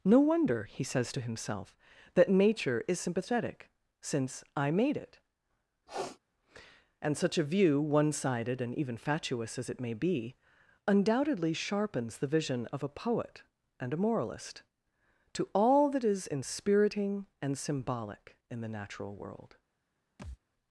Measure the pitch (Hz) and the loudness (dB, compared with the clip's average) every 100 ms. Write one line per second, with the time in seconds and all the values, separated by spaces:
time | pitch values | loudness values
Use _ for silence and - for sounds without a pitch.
0 | 190 247 294 330 311 117 104 - 135 135 | 8 6 6 4 2 0 -4 -6 -2 -2
1 | 120 - 113 113 - 101 98 _ _ - | -2 -4 -6 -6 -6 -6 -8 _ _ -20
2 | - - 180 190 202 214 139 117 - 180 | 0 4 6 6 4 2 0 -2 0 -2
3 | - 175 - 240 147 - - _ _ _ | -2 -4 -2 -4 -4 -10 -20 _ _ _
4 | - 147 127 - - - 143 175 269 208 | -4 -2 -2 -6 -10 -2 0 2 2 -2
5 | - _ _ _ _ _ _ _ _ - | -8 _ _ _ _ _ _ _ _ -10
6 | - - _ _ _ - - - _ _ | -10 -12 _ _ _ -20 -20 -20 _ _
7 | 147 143 175 - 147 190 180 139 151 147 | -4 0 0 0 0 4 4 4 4 4
8 | 151 147 139 120 113 127 120 123 131 117 | 4 0 -2 -2 -2 -4 -4 -2 -4 -4
9 | - 151 - 123 113 - 120 - 120 110 | -2 -2 -2 -4 -4 -6 -8 -6 -6 -2
10 | 175 156 117 - _ _ _ _ - 202 | -2 -2 -4 -14 _ _ _ _ 2 4
11 | 196 233 294 220 160 160 - 202 208 - | 4 2 0 0 0 -2 -4 -2 -2 -4
12 | 113 - 139 160 151 123 117 143 143 - | -6 -6 0 0 0 -4 -4 -6 -8 -6
13 | 226 208 - - _ _ _ _ 127 156 | -2 -2 -4 -12 _ _ _ _ -6 -2
14 | 214 220 110 - - - _ _ _ _ | 0 0 -2 -6 -14 -18 _ _ _ _
15 | _ _ _ - - 190 226 277 294 269 | _ _ _ -6 -2 2 6 6 4 2
16 | 226 196 - 143 123 - - 202 208 208 | 0 0 -2 -6 -6 -4 2 4 4 2
17 | 202 202 196 _ 139 135 - 143 123 120 | -2 -4 -8 _ -4 -4 -4 -4 -4 -6
18 | 107 98 - _ _ 120 113 110 98 - | -6 -12 -18 _ _ -10 -8 -8 -10 -10
19 | 101 101 101 - - - _ _ _ _ | -10 -10 -12 -14 -18 -20 _ _ _ _
20 | _ _ - - _ _ _ | _ _ -16 -16 _ _ _